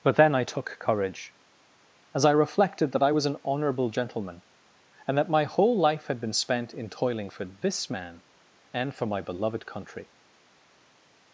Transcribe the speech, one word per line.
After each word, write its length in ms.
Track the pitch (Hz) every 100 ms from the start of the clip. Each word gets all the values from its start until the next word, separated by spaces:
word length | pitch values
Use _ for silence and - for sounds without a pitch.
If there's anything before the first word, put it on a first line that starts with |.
But 120 | 143
then 180 | 123 156
I 100 | 135
took 360 | 120 - - -
courage 560 | - 107 95 - - _ _ _ _ _ _ _ _
as 120 | 143 147
I 60 |
reflected 600 | 151 151 - 190 - 147
that 120 | 127
I 80 | 139
was 160 | 151 143
an 100 | 143
honourable 460 | - 143 151 131 123
gentleman, 520 | 110 123 117 95 87 _ _ _ _ _ - -
and 120 | 139
that 100 | 160
my 160 | 156
whole 340 | 143 - 208 233
life 280 | 156 156 -
had 140 | 123
been 120 | 117
spent 400 | 104 - 123 117
in 160 | - 110
toiling 420 | - 127 113 101
for 180 | - 95
this 440 | 95 190 - -
man 320 | 104 87 85 _ _ _ _ _
and 220 | 127 135
for 140 | - 113
my 140 | 101
beloved 440 | 90 90 110 110 -
country. 440 | 104 90 92 92 _ _ _ _ _ _ _ _ _ _ _ _